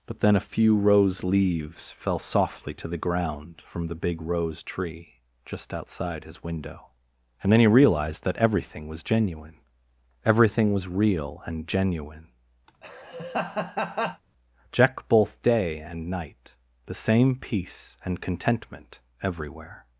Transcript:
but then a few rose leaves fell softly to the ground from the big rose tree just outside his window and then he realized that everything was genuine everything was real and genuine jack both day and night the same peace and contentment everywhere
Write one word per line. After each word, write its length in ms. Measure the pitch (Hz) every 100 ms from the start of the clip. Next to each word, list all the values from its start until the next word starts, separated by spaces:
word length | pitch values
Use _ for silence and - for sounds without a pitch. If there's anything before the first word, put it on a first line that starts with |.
but 140 | - -
then 160 | 107
a 60 | 101
few 340 | - - 110
rose 480 | 107 101 101 98 90
leaves 680 | 92 98 92 82 78 - -
fell 280 | - - 87
softly 540 | - 107 92 - -
to 120 | - 82
the 100 | 85
ground 640 | 90 90 82 73 80 82
from 220 | - 87 82
the 80 |
big 260 | 85 87 82
rose 420 | 80 85 82 78
tree 580 | - - 87 82 82 _ _ _
just 280 | - - -
outside 500 | 85 - - 90 80
his 200 | 85 82
window 440 | 82 82 76 - - _ _ _ _ _
and 100 | 95
then 80 | 113
he 80 | 113
realized 560 | 117 135 78 78 80
that 140 | 95 -
everything 500 | 113 98 - - 78
was 160 | 82
genuine 520 | - 113 104 80 80 - _ _ _ _ _ _
everything 480 | 113 110 113 - 107
was 140 | 101 92
real 540 | 90 107 87 73 78
and 220 | - 80 82
genuine 600 | 98 95 82 73 78 80 _ _ _ - _ - - - 508 - - 175 208 - - - - 220 - _ _ _ _ _
jack 360 | - 131 - -
both 320 | 113 101 -
day 360 | 120 117 87 78
and 300 | 80 85 82
night 460 | 92 76 _ - _ _ _ -
the 80 |
same 420 | - - 113 131 131
peace 600 | - 104 82 - - -
and 160 | 92 90
contentment 800 | - 87 - 117 - 76 - - _ _
everywhere 640 | 98 82 76 78 78 - _